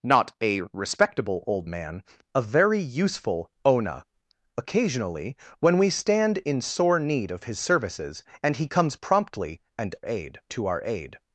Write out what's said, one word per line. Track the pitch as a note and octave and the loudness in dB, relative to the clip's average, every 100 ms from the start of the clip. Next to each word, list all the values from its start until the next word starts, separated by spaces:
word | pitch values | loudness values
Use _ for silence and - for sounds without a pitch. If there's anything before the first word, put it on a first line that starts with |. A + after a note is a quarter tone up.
Not | A#2+ C3 - _ | 6 4 4 _
a | A2+ G2 F2 | 0 0 -2
respectable | F#2+ G2 - G3+ - G#2 F#2 - | -6 -6 2 2 2 -2 -4 -2
Old | G2 E2+ | -4 -4
Man, | E2+ D#2 F2 - _ _ | -8 -8 -10 -14 _ _
a | C3+ | -2
very | A2 C#3 G3+ G#3+ | 2 4 4 2
useful | D#3 B2 G3 - - E2+ E2+ _ | -2 0 0 0 -4 -4 -6 _
ona | C#3 B2+ G2+ C2+ - _ _ _ _ - | 4 4 2 -6 -14 _ _ _ _ -10
occasionally, | - G#3 A3 B2 F#2+ D#2+ D2+ - - - | -2 0 0 0 -4 -4 -8 -12 -20 2
when | D#3+ F3+ | 4 6
we | G3 | 4
stand | - - G#3 G#3+ G#3 | 2 2 2 2 0
in | D3 C3+ | -2 -2
sore | - - F3 E3+ | -2 0 2 2
need | D3 C#3+ F#2+ | 2 -2 -2
of | F2+ | -8
his | - G#2+ | -8 -8
services | - F3 G2+ - D2 D#2 _ - | 0 2 0 -6 -10 -10 _ -4
and | D3 C#3 | -2 0
he | D3+ | -2
comes | F3+ E3 | -2 -4
promptly | - - G3 G#3 - D#2+ E2 _ - | -6 0 0 0 -8 -8 -8 _ -8
and | G#2 - - | -8 -8 -8
aid | A2+ D2 - _ | -8 -8 -16 _
to | - G2 | -6 -4
our | E2+ | -2
aid. | G#2+ G#2 C#2 - _ | -4 -6 -8 -18 _